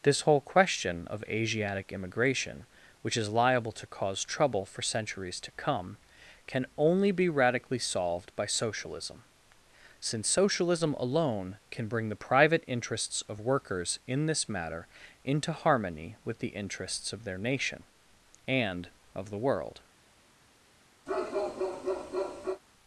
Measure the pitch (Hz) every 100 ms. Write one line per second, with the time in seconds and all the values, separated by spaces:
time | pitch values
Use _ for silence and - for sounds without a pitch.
0 | 143 139 - 147 - 185 190 - 92 87
1 | - 107 - 110 113 110 101 98 - 98
2 | 92 113 127 123 - 71 - - - -
3 | 113 117 104 113 123 127 113 - - -
4 | 98 98 - - 147 107 98 - - 117
5 | 107 - 92 - - - - 127 90 107
6 | - - - - - 131 127 - 151 185
7 | 202 185 180 143 123 123 - 123 - 98
8 | 90 87 - - 104 - 117 98 - 76
9 | - - - _ _ - _ - - -
10 | - 113 104 - 196 - 175 170 160 -
11 | 123 147 156 104 92 104 _ - 110 117
12 | 110 101 - 131 156 160 - 123 - 113
13 | - - - 107 110 135 - 92 87 -
14 | - 135 156 151 - 98 82 80 - -
15 | - - 127 151 156 156 170 131 95 76
16 | 90 110 - 110 120 98 98 - 92 -
17 | - 101 110 92 113 139 - - - _
18 | _ _ _ - - 131 107 90 90 -
19 | - - 101 101 131 98 64 - - _
20 | _ _ _ _ _ _ _ _ _ _
21 | - - - 196 202 - 185 - 190 185
22 | - 185 190 - - 381 _ _